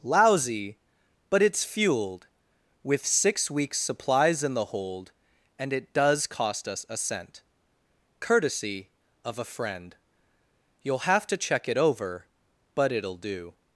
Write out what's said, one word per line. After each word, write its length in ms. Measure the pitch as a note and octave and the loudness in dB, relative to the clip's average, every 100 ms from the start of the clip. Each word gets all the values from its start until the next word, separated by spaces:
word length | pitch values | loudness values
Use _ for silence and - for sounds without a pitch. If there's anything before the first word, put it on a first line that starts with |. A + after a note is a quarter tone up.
"Lousy... 760 | A#2+ E3+ A3 F#3+ B2 G#2+ G2+ - _ _ _ _ _ | 2 6 6 6 2 -4 -6 -12 _ _ _ _ _
but 120 | G3 | 4
it's 220 | G#3 G3+ | 4 2
fueled, 640 | - - G#3 B2 G2 F#2 - _ _ _ _ _ | -4 0 2 2 -2 -8 -16 _ _ _ _ _
with 220 | C3+ C#3 | -2 -2
six 460 | - - G3 - - | 2 2 2 0 -2
weeks' 280 | D3 C#3+ - | -2 -2 -4
supplies 640 | - B2 - C3 D#3 D#3 | -4 -4 2 4 4 2
in 100 | C#3+ | -2
the 120 | B2 | -2
hold, 460 | G#2 G2+ F#2+ F#2 F#2 _ _ _ _ - | -4 -4 -6 -8 -12 _ _ _ _ -12
and 120 | C3+ | -6
it 220 | C3+ - | -6 -2
does 340 | - C#3+ D3 - | 2 4 4 -2
cost 400 | - A2 G#2 - | -2 -2 -2 -8
us 180 | G2 - | -10 -8
a 80 | A2+ | -6
cent. 460 | - G2 F2+ - _ _ _ _ _ _ _ _ | -6 -6 -10 -20 _ _ _ _ _ _ _ _
Courtesy 720 | - A#3 D3+ - G#2+ G2 F#2 _ _ _ | 2 2 2 -4 -6 -8 -12 _ _ _
of 140 | A#2+ A2+ | -10 -8
a 80 | |
friend. 500 | A#2 - A2+ F#2 F2 - _ _ _ _ _ _ _ _ | -10 -6 -6 -6 -12 -20 _ _ _ _ _ _ _ _
You'll 180 | C3+ C3 | -4 -2
have 280 | F3+ G3+ - | 2 2 0
to 100 | F#3+ | -6
check 320 | - C3+ - | -2 -2 0
it 80 | B2 | 2
over, 500 | D#3+ A2 G2 F2+ _ _ _ _ _ | 2 2 -6 -8 _ _ _ _ _
but 180 | - C#3 | 0 0
it'll 260 | A#2+ G2 F2+ | 0 -4 -8
do." 360 | G#2+ F#2+ E2+ _ _ | -8 -8 -10 _ _